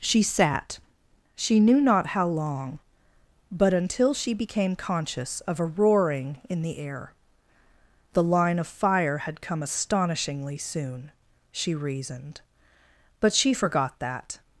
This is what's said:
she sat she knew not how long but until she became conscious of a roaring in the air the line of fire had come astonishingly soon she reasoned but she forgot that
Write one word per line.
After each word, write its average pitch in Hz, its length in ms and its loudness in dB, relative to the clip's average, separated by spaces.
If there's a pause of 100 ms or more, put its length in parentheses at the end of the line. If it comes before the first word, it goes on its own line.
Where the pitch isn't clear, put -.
she - 200 2
sat - 580 0 (600)
she 214 180 4
knew 240 220 6
not 220 260 4
how 180 200 -2
long 147 500 -4 (720)
but 190 220 4
until 185 400 2
she 240 220 -4
became 208 400 -2
conscious 156 720 -6
of 170 120 -4
a 170 60 0
roaring 160 720 2 (100)
in 175 140 -4
the 165 160 -6
air 139 380 -10 (1000)
the 180 80 4
line 175 380 2
of 165 80 -4
fire 175 520 0
had 156 220 -10
come 160 220 -6
astonishingly 143 960 -2
soon 131 500 -8 (420)
she - 220 -4
reasoned 139 680 -8 (760)
but 214 140 4
she 269 220 2
forgot 147 420 0
that - 400 -8 (240)